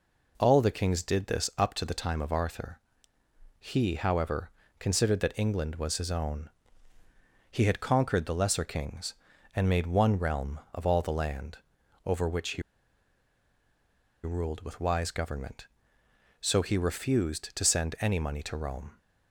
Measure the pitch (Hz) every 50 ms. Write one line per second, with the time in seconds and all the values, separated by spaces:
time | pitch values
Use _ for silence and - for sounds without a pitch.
0 | _ _ _ _ _ _ _ _ 107 117 135 143 117 104 - - 101 92 92 87
1 | - - 98 98 95 - - - - - _ - 101 - - - 85 80 - -
2 | - 90 82 78 73 78 82 82 85 80 - - - - - _ _ _ _ _
3 | _ _ _ _ _ _ _ - - - _ _ - - - 135 123 95 80 76
4 | - 95 90 85 82 - 76 76 - - _ _ _ _ _ _ - 101 92 -
5 | 117 104 107 95 - 82 - - 107 107 104 92 78 78 80 80 78 78 - -
6 | 87 87 87 82 80 76 73 76 78 - _ _ _ _ - - - - - -
7 | - - _ - _ _ _ _ _ _ - - 113 104 98 - - - 131 131
8 | 131 - - 92 78 - 82 85 95 101 - - 82 - - 82 73 71 82 82
9 | - - - _ _ _ - _ _ - - 104 95 95 92 87 85 85 87 98
10 | 110 110 104 92 87 80 78 69 67 71 76 76 - _ - - 87 90 87 87
11 | 82 78 78 80 78 76 69 69 73 76 - - _ _ _ _ _ _ _ _
12 | _ 95 90 82 87 82 85 87 - - - - - _ _ _ _ _ _ _
13 | _ _ _ _ _ _ _ _ _ _ _ _ _ _ _ _ _ _ _ _
14 | _ _ _ _ - 82 85 87 85 80 78 78 90 82 - - 85 87 85 85
15 | 85 - - - 85 - 76 69 65 - - - - _ _ _ _ _ _ _
16 | _ _ _ _ _ _ _ _ - - - 98 90 - 104 92 87 87 - -
17 | - 131 135 120 90 78 78 - - - - - 101 - - 87 82 82 - -
18 | 110 107 101 82 78 73 73 73 73 - - 76 78 69 65 65 71 73 - _
19 | _ _ _ _ _ _